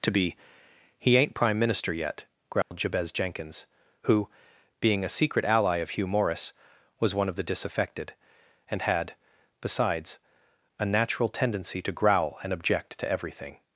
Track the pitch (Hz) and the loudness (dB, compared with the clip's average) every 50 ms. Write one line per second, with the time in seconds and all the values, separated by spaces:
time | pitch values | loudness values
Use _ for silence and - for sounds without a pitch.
0 | - 117 95 101 92 87 - _ - - - - - - - - _ _ _ _ | 0 2 2 2 2 2 -2 _ -20 -20 -20 -20 -20 -20 -20 -20 _ _ _ _
1 | - 127 120 123 143 - - - 120 113 104 107 117 117 101 - - - 82 82 | 4 6 6 6 4 2 0 0 2 2 4 2 2 2 2 0 -2 -2 -2 -2
2 | 78 76 - - - _ _ _ _ _ - 101 92 _ 90 - - 101 98 92 | -4 -4 -6 -8 -14 _ _ _ _ _ -2 -2 -2 _ -4 -4 -4 -2 0 -2
3 | 87 80 - - 95 92 87 - 80 78 78 - - _ _ _ _ _ _ _ | -4 -2 -2 -4 -4 -4 -4 -8 -10 -8 -8 -10 -10 _ _ _ _ _ _ _
4 | - - 113 107 104 - _ - - - _ _ _ _ _ _ - 110 104 98 | 2 4 4 4 2 -2 _ -20 -20 -20 _ _ _ _ _ _ 2 2 2 2
5 | 95 87 - - 156 147 - 117 - 104 110 113 104 92 87 85 82 - - - | 0 -2 0 0 0 2 0 0 2 2 2 4 4 2 0 0 -2 -4 -2 -4
6 | 98 92 98 104 101 85 82 - - - - _ - - _ _ _ _ _ _ | -2 0 2 2 2 0 0 -2 -4 -6 -8 _ -20 -20 _ _ _ _ _ _
7 | 113 104 98 98 98 98 87 95 90 - 95 - - - - - 98 - _ - | -2 0 2 0 0 0 -2 -4 -4 -2 -2 -4 -4 -4 -2 -2 -2 -2 _ -10
8 | 78 - - _ _ _ _ _ _ _ _ _ _ - 110 92 - - 95 85 | -10 -10 -12 _ _ _ _ _ _ _ _ _ _ -6 -6 -2 0 0 0 0
9 | 82 80 - _ _ _ _ _ _ _ _ _ - 110 - - 120 101 85 82 | -2 -6 -10 _ _ _ _ _ _ _ _ _ -2 -2 0 2 2 0 0 -2
10 | 80 - - - _ _ _ _ _ _ _ _ _ _ _ - 107 101 101 110 | -4 -8 -10 -10 _ _ _ _ _ _ _ _ _ _ _ -4 -2 0 2 2
11 | 113 - - - 120 107 - - 131 123 107 98 90 - - 92 - - 87 - | 2 0 0 -2 -2 -2 0 0 0 0 0 -2 -4 -4 -6 -4 -4 -4 -2 2
12 | 107 104 101 92 82 73 - - - 95 92 87 85 - 98 85 - _ - - | 4 4 4 4 2 0 -4 -8 -4 -4 -4 -2 0 0 0 0 -2 _ -8 -6
13 | - - 95 90 - 80 - - 71 71 73 - _ _ _ | -2 -2 -2 -2 -2 -8 -8 -10 -14 -14 -14 -18 _ _ _